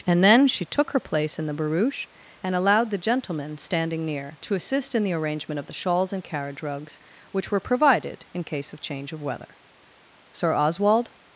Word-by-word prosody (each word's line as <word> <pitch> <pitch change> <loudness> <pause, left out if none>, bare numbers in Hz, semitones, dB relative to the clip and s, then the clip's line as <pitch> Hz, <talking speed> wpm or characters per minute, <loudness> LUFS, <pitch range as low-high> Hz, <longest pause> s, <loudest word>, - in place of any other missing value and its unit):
And 175 +1 +5
then 235 +8 +10
she 230 -9 0
took 290 - 0
her 270 - +2
place 155 -8 -1
in 155 - -3
the 150 - -3
barouche, 160 - 0 0.4
and 185 -1 -1
allowed 205 +5 +4
the 200 - -1
gentlemen 175 - -2
standing 165 -2 -1
near 145 -1 -6
to 200 - -2
assist 270 +7 -1
in 225 - +3
the 195 -3 0
arrangement 155 -2 -3
of 140 - -9
the - - -13
shawls 185 +1 0
and 190 -2 -5
carriage 140 -2 -7
rugs, 145 +1 -7 0.3
which 190 -2 -3
were 200 - +2
provided 250 +4 +3
in 175 0 -4
case 145 -3 -6
of 150 - -14
change 140 -2 -7
of 155 - -9
weather. 145 - -7 0.7
Sir - - +1
Oswald 205 +10 +3
175 Hz, 195 wpm, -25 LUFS, 150-210 Hz, 0.7 s, then